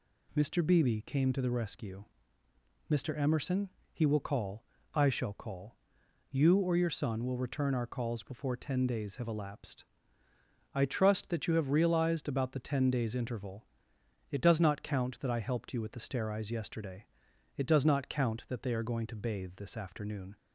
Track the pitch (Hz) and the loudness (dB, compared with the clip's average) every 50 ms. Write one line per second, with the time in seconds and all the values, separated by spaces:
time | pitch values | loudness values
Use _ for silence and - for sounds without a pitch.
0 | _ _ _ _ _ _ - 147 151 - - 175 160 151 180 170 147 127 110 107 | _ _ _ _ _ _ -2 0 0 0 0 0 4 6 6 6 6 4 2 0
1 | - - - 139 135 131 127 135 127 123 120 120 113 107 - - 113 98 92 98 | -4 -4 -2 0 0 2 0 0 -2 0 0 -2 -2 -4 -6 -8 -8 -10 -10 -10
2 | 104 _ _ _ _ _ _ _ _ _ _ _ _ _ _ _ _ - 151 143 | -14 _ _ _ _ _ _ _ _ _ _ _ _ _ _ _ _ -2 -2 0
3 | - - 147 151 143 151 160 151 - - 180 196 202 190 _ _ _ _ _ - | 0 -4 -2 0 2 2 2 0 0 0 -2 -2 -2 -4 _ _ _ _ _ 0
4 | 160 143 143 147 - - 147 123 104 98 98 110 _ _ _ _ _ _ - 156 | 2 2 2 2 0 0 -2 -2 -2 -4 -8 -10 _ _ _ _ _ _ 0 2
5 | 143 139 127 - 123 107 101 - - 113 98 90 92 113 _ _ _ _ _ _ | 2 2 2 0 -4 -4 -6 -8 -10 -10 -10 -10 -12 -16 _ _ _ _ _ _
6 | _ _ _ _ _ _ - 131 147 165 180 202 185 185 170 175 180 170 - - | _ _ _ _ _ _ 0 4 6 6 6 6 4 2 2 2 2 0 0 -2
7 | 151 120 110 110 120 127 127 123 127 123 - - 143 139 135 123 120 - - 135 | -2 -2 -2 -2 -2 -2 -2 -2 -4 -4 -2 -2 0 0 2 0 -2 -4 -4 -4
8 | 120 117 117 117 - - 131 - - 131 123 120 - - 135 127 127 123 120 110 | -2 -2 -2 -4 -6 -12 -12 -6 -4 -4 -4 -4 -4 -2 0 0 2 2 0 -2
9 | 107 101 - - 120 117 110 107 101 98 101 - - - - - - _ _ _ | -4 -4 -6 -6 -6 -4 -4 -4 -6 -8 -10 -12 -16 -16 -18 -18 -20 _ _ _
10 | _ _ _ _ _ _ _ _ _ _ _ _ _ _ _ 139 139 135 - - | _ _ _ _ _ _ _ _ _ _ _ _ _ _ _ 0 0 0 2 4
11 | 190 196 202 - - - 175 156 - - 160 165 151 135 143 156 165 170 170 160 | 4 4 4 4 0 -4 -4 -2 0 2 2 2 2 2 2 4 4 4 4 2
12 | 160 165 165 156 - - 127 135 131 127 - 123 - - 143 135 131 131 123 123 | 2 2 0 -2 -2 -2 0 0 -2 -2 -4 -10 -6 -2 0 2 2 2 2 2
13 | 117 110 113 127 120 120 120 104 98 98 95 107 _ _ _ _ _ _ _ _ | 0 0 -2 -2 -2 -2 -4 -6 -6 -10 -12 -12 _ _ _ _ _ _ _ _
14 | _ _ _ _ _ _ - 135 123 170 165 151 170 156 147 - - - 147 131 | _ _ _ _ _ _ -4 4 6 6 6 6 6 4 4 0 -2 0 0 2
15 | 123 123 - - - 123 120 120 104 131 127 117 - - - 120 110 107 - 117 | 2 0 -2 -4 -2 0 0 0 0 -2 -2 -2 -2 -4 -4 -4 -4 -4 -6 -8
16 | - - - 120 110 110 107 110 107 101 117 113 107 - - - 101 95 92 98 | -8 -4 -2 -2 -2 -2 -2 -4 -4 -4 -4 -4 -4 -6 -8 -8 -8 -8 -10 -12
17 | - _ _ _ _ _ _ _ _ _ _ - 135 - 160 147 127 151 143 139 | -16 _ _ _ _ _ _ _ _ _ _ -6 2 4 4 4 6 4 2 2
18 | - _ - - 135 117 113 117 - _ 131 117 - 131 117 113 113 120 120 117 | -2 _ -2 0 0 0 0 -4 -6 _ -8 -4 -2 -2 -2 -2 -2 -2 -2 -2
19 | 113 - 117 104 101 117 107 98 92 90 90 - 101 - - 110 98 90 - - | -4 -4 -6 -6 -4 -4 -4 -4 -6 -8 -10 -12 -12 -8 -8 -8 -8 -8 -8 -8
20 | 104 104 107 101 92 95 101 _ _ _ | -6 -6 -6 -6 -8 -10 -14 _ _ _